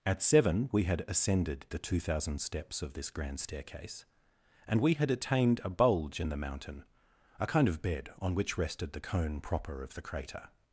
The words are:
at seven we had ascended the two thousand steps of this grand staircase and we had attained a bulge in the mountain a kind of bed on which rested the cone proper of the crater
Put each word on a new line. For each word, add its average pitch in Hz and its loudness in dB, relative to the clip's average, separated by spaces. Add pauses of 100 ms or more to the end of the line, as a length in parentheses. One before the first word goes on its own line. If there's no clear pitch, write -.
at 95 0
seven 120 6
we 104 4
had 85 0
ascended 92 0
the - -6
two 87 0
thousand 78 -2
steps - -6
of 69 -8
this 71 -8
grand 69 -6
staircase - -10 (640)
and 110 2
we 160 4
had 143 2
attained 123 4
a 95 -4
bulge 90 4
in 78 0
the 73 -2
mountain 69 -8 (540)
a 104 0
kind 147 4
of 80 0
bed 76 -4 (100)
on 92 0
which 98 0
rested 80 -4
the 76 -8
cone 76 -2
proper 73 -4
of - -12
the - -8
crater - -8 (240)